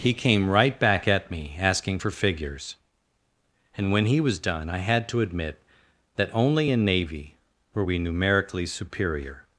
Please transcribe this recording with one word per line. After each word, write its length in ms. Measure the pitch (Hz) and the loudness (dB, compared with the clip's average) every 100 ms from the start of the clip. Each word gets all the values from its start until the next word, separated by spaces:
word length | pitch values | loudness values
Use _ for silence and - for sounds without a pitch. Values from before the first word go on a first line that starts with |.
He 120 | 123 | 0
came 360 | 120 131 104 95 | 0 2 4 4
right 300 | 98 131 - | 4 4 2
back 280 | 113 98 - | 2 2 2
at 220 | 98 - | 0 -2
me 260 | 85 73 76 | -10 -10 -2
asking 400 | 95 95 - 92 | 0 0 -4 -4
for 120 | 107 | -4
figures, 680 | - 101 78 71 69 - - _ _ _ _ _ _ _ _ _ - | -2 -2 -2 -8 -10 -14 -18 _ _ _ _ _ _ _ _ _ -4
and 140 | 98 | 0
when 140 | 104 | 2
he 160 | 107 147 | 2 2
was 180 | 147 92 | 0 -2
done 320 | 98 82 80 | -4 -4 -4
I 60 | 90 | -4
had 320 | 95 117 113 | 0 0 0
to 100 | 117 | -2
admit 420 | 104 85 78 - _ _ _ _ _ | -2 -2 -6 -8 _ _ _ _ _
that 160 | - 98 | -2 -2
only 380 | 113 131 156 151 | 2 2 2 2
in 160 | 123 | 2
navy 540 | 101 92 82 76 73 _ _ _ _ | 4 2 0 -8 -14 _ _ _ _
were 100 | 107 | -4
we 160 | 92 90 | 0 0
numerically 720 | 87 85 95 98 98 92 85 | 0 0 2 2 0 -6 -6
superior. 800 | - - - 92 76 67 67 _ | -8 -10 -4 -2 -2 -8 -16 _